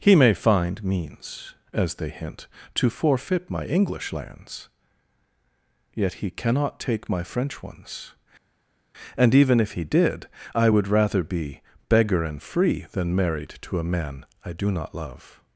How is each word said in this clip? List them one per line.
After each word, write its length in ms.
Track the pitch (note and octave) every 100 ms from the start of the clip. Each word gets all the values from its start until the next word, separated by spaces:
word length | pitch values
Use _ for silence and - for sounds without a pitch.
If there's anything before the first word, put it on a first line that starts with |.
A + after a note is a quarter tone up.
He 140 | G3+
may 180 | F3+ B2
find 500 | F#2+ A#2 G2 F2 F2+
means, 680 | G2 F#2+ D#2+ - - - - _ _
as 240 | - F2
they 140 | - D#2
hint, 380 | - D#2 - - - -
to 160 | - A#2+
forfeit 600 | - D#3+ C3 - F3+ -
my 140 | F2
English 460 | D2+ D#3+ F#3+ D#2 -
lands, 560 | D#2 A1 - - - - _ _ _ _ _ _ _ _ _ _ _ _
yet 200 | - F#2+ -
he 80 | G2
cannot 480 | - A#2 C3 D3 _
take 300 | - A2 -
my 160 | F2+
French 360 | F2 B2 C#3 -
ones; 540 | - - - - - _ _ _ _ _ _ _ _ - - -
and 160 | A#2+
even 260 | C3 C3+ A#2+
if 120 | A2
he 120 | -
did, 460 | D#2+ D#3 D#3 E2 - - -
I 160 | A2+ A2+
would 320 | G#2+ F#2+ G#2
rather 240 | G#2+ G2
be 380 | E2 F2 D2 C#2+ _ _ _
beggar 340 | A2+ A2 F2+ D#2+
and 160 | D2
free 440 | - E3+ F#3+ D#2 D#2+
than 240 | F#2+ F2 F#2
married 440 | F2+ D#2 D2+ -
to 180 | - F2+
a 100 | E2
man 360 | F2+ D2 C#2 - _
I 80 | F2+
do 200 | E2 G2+
not 220 | F2+ -
love. 480 | E2+ D2+ C2 - _ _